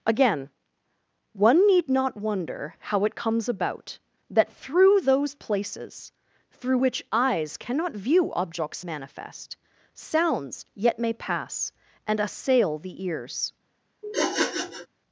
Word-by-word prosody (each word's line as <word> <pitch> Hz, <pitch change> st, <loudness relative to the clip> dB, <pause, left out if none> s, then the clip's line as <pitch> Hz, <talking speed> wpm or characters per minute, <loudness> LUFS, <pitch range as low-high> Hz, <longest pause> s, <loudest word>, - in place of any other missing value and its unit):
Again, 220 Hz, -, +3 dB, 0.8 s
One 230 Hz, -, +6 dB
need 365 Hz, -6 st, +5 dB
not 265 Hz, -2 st, +1 dB
wonder 200 Hz, -8 st, -4 dB
how 205 Hz, -1 st, 0 dB
it 215 Hz, -, -1 dB
comes 225 Hz, -1 st, -1 dB
about 240 Hz, -5 st, -4 dB, 0.3 s
That -, -, +4 dB
through 380 Hz, +7 st, +5 dB
those 280 Hz, 0 st, +2 dB
places 205 Hz, -6 st, -6 dB, 0.4 s
(through 255 Hz, 0 st, -1 dB
which 260 Hz, 0 st, +1 dB
eyes 220 Hz, -, +1 dB
cannot 310 Hz, +4 st, -3 dB
View 310 Hz, -, +2 dB
objects 170 Hz, -1 st, -4 dB
manifest) 150 Hz, -6 st, -10 dB, 0.4 s
sounds 315 Hz, -, -1 dB
yet 230 Hz, +2 st, +1 dB
may 230 Hz, -1 st, 0 dB
pass 230 Hz, -, -4 dB, 0.3 s
And 215 Hz, 0 st, 0 dB
assail 210 Hz, -, +2 dB
the 185 Hz, +4 st, -12 dB
ears. 170 Hz, -4 st, -4 dB
225 Hz, 110 wpm, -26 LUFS, 190-265 Hz, 0.8 s, One